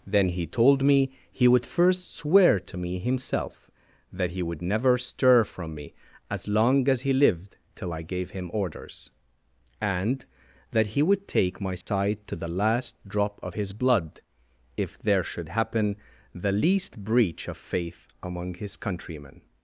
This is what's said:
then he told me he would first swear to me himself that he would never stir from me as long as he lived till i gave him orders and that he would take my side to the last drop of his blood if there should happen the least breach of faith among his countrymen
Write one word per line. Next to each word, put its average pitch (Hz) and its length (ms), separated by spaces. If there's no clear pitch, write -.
then 95 240
he 87 180
told 135 340
me 139 300
he - 160
would 123 180
first 180 500
swear 156 440
to - 180
me 90 220
himself 120 680
that 90 200
he 90 120
would 85 180
never 117 360
stir 123 460
from 82 320
me 73 200
as 101 180
long 123 400
as 131 140
he 135 120
lived 101 440
till 90 180
i 80 80
gave 90 300
him 90 200
orders 92 580
and 101 420
that 110 160
he 139 140
would 196 260
take 95 340
my 92 140
side 101 520
to 98 80
the 82 120
last 107 480
drop 104 340
of 95 140
his 101 200
blood 110 480
if 98 220
there 98 240
should 85 260
happen 107 460
the 95 180
least 127 540
breach 107 420
of 85 100
faith - 560
among 90 320
his 101 220
countrymen 80 640